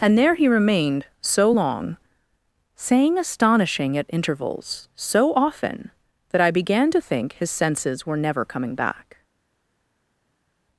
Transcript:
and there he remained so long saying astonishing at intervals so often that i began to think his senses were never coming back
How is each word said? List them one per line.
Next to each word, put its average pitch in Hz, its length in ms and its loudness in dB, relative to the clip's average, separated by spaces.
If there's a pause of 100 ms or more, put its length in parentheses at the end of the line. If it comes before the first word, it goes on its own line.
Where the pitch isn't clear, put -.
and 214 140 4
there 294 160 4
he 320 140 2
remained 202 580 2 (160)
so 208 300 2
long 156 480 -2 (800)
saying 294 420 2
astonishing 208 800 0
at 147 120 -2
intervals 147 880 -6
so 269 380 0
often - 580 -2 (380)
that 180 120 0
i 170 100 4
began 196 420 0
to 339 100 0
think 139 300 -4
his - 180 -6
senses 147 560 -4
were 156 100 -4
never 151 300 -2
coming 127 300 -8
back - 420 -8 (1600)